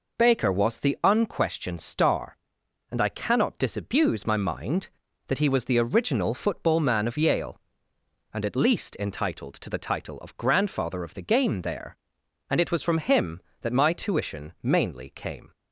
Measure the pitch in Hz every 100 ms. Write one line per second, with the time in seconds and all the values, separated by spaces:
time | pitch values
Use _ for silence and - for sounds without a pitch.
0 | _ - 233 233 104 92 107 - 143 -
1 | 180 214 226 - 98 - - 85 - -
2 | 160 90 57 - _ _ _ _ _ 117
3 | 104 - - 240 143 - 131 107 85 277
4 | 294 110 - 107 95 64 82 175 - _
5 | _ _ - 135 147 131 - 120 117 190
6 | - 117 90 123 208 - 165 165 143 107
7 | 113 135 156 104 67 - _ _ _ _
8 | _ _ _ 113 101 123 247 240 - -
9 | 101 - 98 - 69 - - 92 - 90
10 | - 71 87 - 120 156 202 - 85 90
11 | 85 - 85 247 247 101 85 76 - -
12 | _ _ _ _ _ 139 170 165 - 160
13 | 196 262 90 87 _ _ 117 123 151 170
14 | - 170 - 76 73 - 120 175 107 64
15 | 67 - 92 67 55 _ _